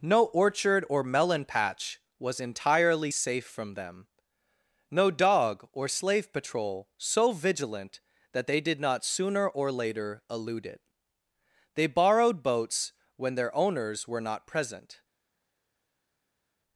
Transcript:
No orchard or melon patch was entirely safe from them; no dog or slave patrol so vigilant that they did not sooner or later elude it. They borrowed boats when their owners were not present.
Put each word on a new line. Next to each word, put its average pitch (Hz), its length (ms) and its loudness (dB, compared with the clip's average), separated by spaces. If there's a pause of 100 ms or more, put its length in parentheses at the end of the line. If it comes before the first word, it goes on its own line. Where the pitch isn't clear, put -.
No 208 240 4
orchard 196 640 2
or 139 140 2
melon 143 420 0
patch - 560 -4 (160)
was 127 220 -6
entirely 156 720 2
safe 127 360 -4
from 104 300 -12
them; 92 320 -12 (840)
no 185 200 4
dog 156 640 2
or 139 160 -4
slave 196 440 -2
patrol 104 680 -6
so 233 340 2
vigilant 139 680 -4 (320)
that 127 160 -2
they 147 140 2
did 151 200 -2
not 131 260 0
sooner 196 420 0
or 139 240 -2
later 110 580 -4
elude 113 360 -6
it. - 160 -14 (920)
They 156 100 2
borrowed 196 560 4
boats 117 500 -2 (240)
when 127 200 -4
their 120 200 -2
owners 139 500 -2
were 117 140 -4
not 110 260 -6
present. 123 540 -8 (1800)